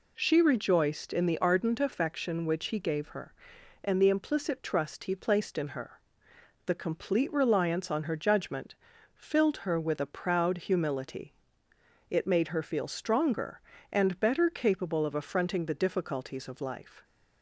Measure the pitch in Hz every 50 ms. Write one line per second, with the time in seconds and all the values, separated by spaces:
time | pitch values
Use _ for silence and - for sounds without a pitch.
0 | _ _ _ - - - 320 330 339 311 262 208 - - 185 170 151 147 156 -
1 | - - - 175 175 175 165 - - 175 180 185 202 226 233 - 285 269 - -
2 | 170 160 - - - 175 165 165 170 160 160 160 - - - 208 - 156 147 147
3 | 147 - - 135 131 147 - _ - - - - - - - _ - 202 190 185
4 | 196 196 196 196 - - 285 294 - - - - - - - 170 151 - - -
5 | - - 190 - - - 208 208 208 - - 156 139 156 - 131 117 - - _
6 | _ _ _ _ _ _ - - - _ _ _ _ - 170 - - 170 160 _
7 | - - 196 226 277 - - 285 269 240 214 190 175 170 170 180 185 - 156 151
8 | 151 156 160 156 - 208 214 202 - - 143 135 - - - _ _ - - -
9 | - _ _ _ - - - 311 311 311 285 - - 190 170 165 156 160 156 -
10 | 143 - - - - 180 175 175 170 175 185 175 - - 190 175 160 151 143 131
11 | 131 - - - - - _ _ _ _ _ _ _ _ _ _ _ _ _ _
12 | _ _ - 170 - 196 185 170 165 156 160 160 151 - 165 147 131 - - -
13 | - - 220 254 330 302 220 - 104 - - - _ - - - - _ - 202
14 | 196 190 185 - - 220 269 - 339 339 - - - 226 190 - 185 160 165 156
15 | 156 147 139 147 147 - - 190 180 180 - 175 165 151 147 - 185 185 - 196
16 | - - 151 127 123 - - 131 - - 127 - 143 131 123 101 92 - - -
17 | _ _ _ _ _ _ _ _